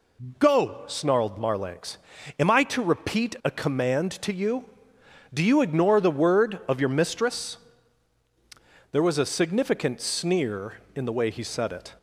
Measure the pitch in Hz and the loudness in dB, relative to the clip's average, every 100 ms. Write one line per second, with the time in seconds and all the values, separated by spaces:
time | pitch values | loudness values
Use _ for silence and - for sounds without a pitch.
0 | _ _ 127 - 294 277 131 - - - | _ _ -18 2 4 4 0 -6 -12 -6
1 | 147 127 107 101 113 101 92 87 - - | 0 0 0 -2 -2 -2 -4 -10 -16 -16
2 | _ - - - 160 240 285 - 190 143 | _ -20 -16 0 2 4 2 -2 0 0
3 | - 214 233 - 143 - 156 131 127 131 | 0 -2 -4 -4 -6 -2 -4 0 0 0
4 | 185 - - 185 202 254 - - _ _ | -2 -4 -6 -2 -2 -4 -8 -20 _ _
5 | - - - 123 185 294 226 156 180 214 | -20 -20 -10 -2 4 4 4 2 4 4
6 | 180 143 170 190 226 196 - 131 135 135 | 4 4 4 4 2 -2 -4 0 2 2
7 | 170 - 233 - - - - _ _ _ | 0 0 -4 -4 -10 -14 -20 _ _ _
8 | _ _ _ _ _ - _ - _ 139 | _ _ _ _ _ -20 _ -20 _ 0
9 | 170 147 127 - 165 208 269 - - 120 | 2 2 -2 0 0 0 0 -2 -2 -4
10 | - - 170 185 123 101 104 - _ - | -6 -4 0 0 0 -4 -8 -14 _ -8
11 | 120 117 113 107 110 - 113 87 - - | -4 0 -2 -2 -8 -4 -4 -6 -14 -20